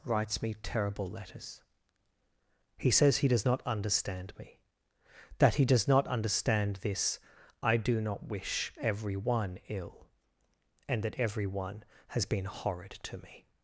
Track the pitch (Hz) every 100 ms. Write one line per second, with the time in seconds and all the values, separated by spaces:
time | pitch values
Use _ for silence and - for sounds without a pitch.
0 | - 110 110 - 113 110 - 120 101 101
1 | 95 98 101 - - - _ _ _ _
2 | _ _ _ _ _ _ _ - 135 -
3 | 147 135 135 120 123 127 - 107 104 -
4 | - 92 92 - - - _ _ _ _
5 | _ - - - 131 - 131 123 - 135
6 | - 123 104 - - 110 101 95 104 98
7 | - - - - - _ 117 113 107 113
8 | 107 101 - 101 - - - - 123 101
9 | 107 98 117 117 98 90 - 101 87 -
10 | - _ _ _ _ _ _ _ - 120
11 | 107 - 113 107 101 98 95 101 - -
12 | - 120 104 101 95 - 104 87 95 -
13 | - 92 - - _ _